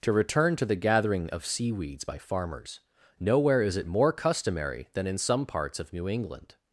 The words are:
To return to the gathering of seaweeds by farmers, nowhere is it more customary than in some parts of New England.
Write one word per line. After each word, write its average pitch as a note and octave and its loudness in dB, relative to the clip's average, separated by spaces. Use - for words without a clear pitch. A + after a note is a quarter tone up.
To A#2+ 2
return D3+ 2
to C3+ 0
the G#2+ 2
gathering G#2 2
of - -6
seaweeds F#2+ -4
by - -8
farmers, F2 -6
nowhere C3 4
is G2+ 2
it F#2+ -2
more A#2 4
customary D#2 -2
than F#2+ -2
in F#2+ -4
some B2+ 0
parts D2 -4
of E2 -8
New F2 -6
England. G#2+ -6